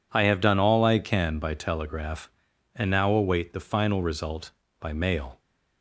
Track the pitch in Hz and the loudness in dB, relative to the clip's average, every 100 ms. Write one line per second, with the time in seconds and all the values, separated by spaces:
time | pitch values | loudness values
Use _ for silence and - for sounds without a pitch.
0 | _ 110 104 98 104 98 104 113 113 110 | _ 0 2 4 4 4 4 4 4 2
1 | - 101 82 78 80 78 - 80 78 78 | 0 0 0 -2 -4 -6 -4 -4 -6 -6
2 | 78 78 - _ _ _ _ - 98 95 | -8 -8 -12 _ _ _ _ -6 0 2
3 | 98 107 95 90 85 92 - 107 104 98 | 2 2 2 0 -2 -10 -4 -2 0 0
4 | 85 78 78 80 - _ _ _ 80 78 | -2 -2 -6 -8 -12 _ _ _ -8 -2
5 | 92 82 67 - _ _ _ _ | -2 -2 -4 -14 _ _ _ _